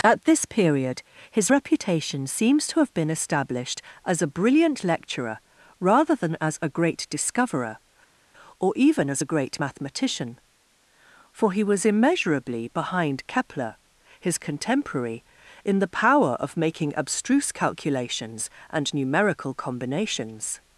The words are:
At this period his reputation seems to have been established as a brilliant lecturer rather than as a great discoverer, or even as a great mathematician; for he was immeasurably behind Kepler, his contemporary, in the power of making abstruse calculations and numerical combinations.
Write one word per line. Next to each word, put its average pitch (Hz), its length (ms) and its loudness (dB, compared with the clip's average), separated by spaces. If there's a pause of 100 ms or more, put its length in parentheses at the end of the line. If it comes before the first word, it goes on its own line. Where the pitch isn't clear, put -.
At 220 220 4
this 320 200 4
period 139 580 0 (260)
his 214 220 2
reputation 175 760 0
seems 269 420 2
to - 100 0
have 285 140 2
been 160 180 0
established 135 720 -4 (240)
as 180 160 0
a 156 100 0
brilliant 269 540 2
lecturer 127 540 -2 (420)
rather 262 340 4
than 165 240 -2
as 156 220 -2
a 160 80 -4
great 165 400 -2
discoverer, 139 680 -4 (800)
or - 160 0
even 254 320 4
as 139 140 -2
a 147 100 -6
great 147 320 -2
mathematician; 139 800 -4 (920)
for 208 180 2
he 208 120 0
was 202 220 2
immeasurably 196 840 2
behind 156 580 -2
Kepler, 127 480 -4 (420)
his 170 200 -2
contemporary, 147 880 -4 (400)
in 196 140 2
the 190 120 0
power 226 480 4
of - 160 -6
making 156 400 -2
abstruse - 560 0
calculations 123 1000 -4 (200)
and 147 240 -4
numerical 143 600 0
combinations. 127 1080 -6 (160)